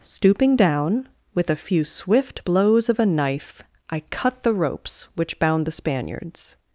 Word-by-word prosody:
Stooping 240 +8 +3
down, 190 - +2 0.3
with 175 -2 +1
a - - +1
few 160 +2 -1
swift 230 - 0
blows 210 +6 +3
of 235 - +1
a 225 - +4
knife 145 -6 -2 0.3
I 160 -1 -4
cut 255 0 -2
the 230 - +4
ropes 170 -9 -3
which 165 0 -4
bound 160 -1 +2
the 160 - -3
Spaniards. 160 +3 -6
175 Hz, 160 wpm, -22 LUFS, 155-225 Hz, 0.3 s, a